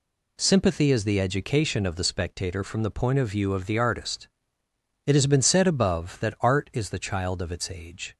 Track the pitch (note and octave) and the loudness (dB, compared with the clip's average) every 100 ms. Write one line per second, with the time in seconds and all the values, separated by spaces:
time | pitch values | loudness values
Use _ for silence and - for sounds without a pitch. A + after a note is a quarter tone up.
0 | _ _ _ - - G3 G3 - D3 B2+ | _ _ _ -4 2 4 4 2 2 2
1 | G2+ G2+ F#2+ G2 - C#3+ D#3+ A2+ F#2+ E2+ | 2 2 0 -2 0 0 0 0 -2 -2
2 | F2+ - F2 - F#2 F#2 G2 A2 G#2+ - | -4 -2 -6 -4 -4 -4 -4 -4 -4 -2
3 | B2 C3+ A#2 G#2 G2 F#2+ F#2 A2 A#2+ - | 0 0 0 0 0 -2 -2 0 0 -2
4 | - - - _ _ _ _ _ _ _ | -8 -10 -12 _ _ _ _ _ _ _
5 | - C#3+ C3+ C#3+ - F3+ F#3+ C#3 G2+ E2+ | 2 2 4 4 4 4 2 2 0 0
6 | F2 - A2 - A#2+ C#3+ - B2 G2+ F#2+ | -6 -6 -6 0 2 2 -2 -8 -6 -8
7 | - G2 F2+ F#2 E2+ F2 - F2+ E2 F2 | -6 -4 -2 -4 -6 -6 -8 -10 -14 -14
8 | - | -14